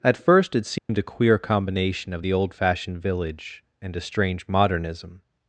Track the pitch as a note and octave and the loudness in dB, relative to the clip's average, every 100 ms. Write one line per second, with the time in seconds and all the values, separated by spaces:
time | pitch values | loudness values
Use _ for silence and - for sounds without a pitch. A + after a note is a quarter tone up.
0 | B2+ B2 - F#3 F#3+ A#2+ G#2+ - - G#2 | 2 2 4 4 4 -4 -4 -8 -2 -4
1 | - - A#2 A2 - G#2 F#2+ F#2+ F#2+ F#2+ | -4 2 4 4 4 0 0 0 -2 -2
2 | - F2 F#2+ F#2+ F#2+ - F#2 F2 - F2 | -8 -6 0 0 0 0 0 0 -6 -6
3 | G2 F2+ E2 D#2 - - _ _ F#2+ F2 | -4 -2 -4 -8 -16 -20 _ _ -10 -8
4 | - - F#2+ F2+ - F#2+ G2+ F2 E2 D#2+ | -6 -2 0 -2 -2 2 2 2 -4 -10
5 | F2 F#2 _ _ | -16 -20 _ _